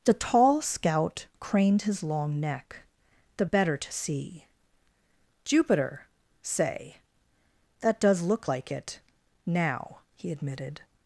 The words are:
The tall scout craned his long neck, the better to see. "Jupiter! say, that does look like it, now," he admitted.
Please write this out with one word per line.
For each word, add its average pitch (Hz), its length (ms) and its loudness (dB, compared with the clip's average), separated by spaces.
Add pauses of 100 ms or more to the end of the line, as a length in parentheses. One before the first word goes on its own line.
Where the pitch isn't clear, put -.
The 233 80 6
tall 262 480 4
scout - 640 -2 (120)
craned 202 440 2
his 208 180 -4
long 151 380 -4
neck, 147 380 -6 (600)
the 202 80 2
better 175 320 2
to - 160 -10
see. 143 540 -8 (960)
"Jupiter! 175 640 2 (340)
say, - 600 -4 (800)
that 220 180 2
does 196 220 4
look 196 260 0
like 131 260 -4
it, - 280 -10 (460)
now," 170 560 -2 (140)
he 175 160 -10
admitted. 139 500 -8 (240)